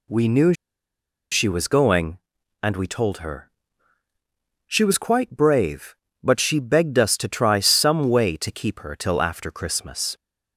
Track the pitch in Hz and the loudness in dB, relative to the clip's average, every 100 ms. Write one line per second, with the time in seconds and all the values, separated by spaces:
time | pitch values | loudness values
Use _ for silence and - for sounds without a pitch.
0 | _ 110 117 123 170 175 _ _ _ _ | _ 0 2 4 4 2 _ _ _ _
1 | _ _ _ - 107 87 - 143 131 90 | _ _ _ -2 0 -2 0 2 4 2
2 | 82 90 _ _ _ _ 104 95 95 - | 0 -10 _ _ _ _ -4 -4 -6 -2
3 | 110 90 82 69 - _ _ _ _ _ | -4 -4 -10 -12 -16 _ _ _ _ _
4 | _ _ _ _ _ _ _ - 214 196 | _ _ _ _ _ _ _ 0 2 0
5 | - 240 254 - 151 139 85 71 - _ | 0 -2 -2 2 4 4 0 -4 -16 _
6 | _ _ 127 127 - 156 120 151 165 123 | _ _ 0 0 0 -2 0 0 2 0
7 | 107 - 110 - 113 104 95 - 151 160 | 0 -2 -4 0 2 2 2 2 2 2
8 | 135 120 107 80 - - 110 - 76 73 | 2 2 2 -2 -8 -4 -6 -6 -14 -6
9 | 95 87 82 80 82 - 87 - 73 71 | -2 0 -2 -4 -12 -8 -6 -6 -8 -8
10 | - - _ _ _ | -8 -8 _ _ _